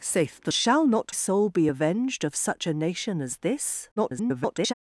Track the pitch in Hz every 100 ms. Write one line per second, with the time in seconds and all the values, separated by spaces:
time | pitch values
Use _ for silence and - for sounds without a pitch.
0 | - 190 147 - - - 226 285 302 220
1 | - - - 196 208 180 156 135 151 202
2 | 262 - 151 - - - 180 151 160 175
3 | - 175 127 - 175 285 - - - -
4 | 214 127 233 127 139 - - -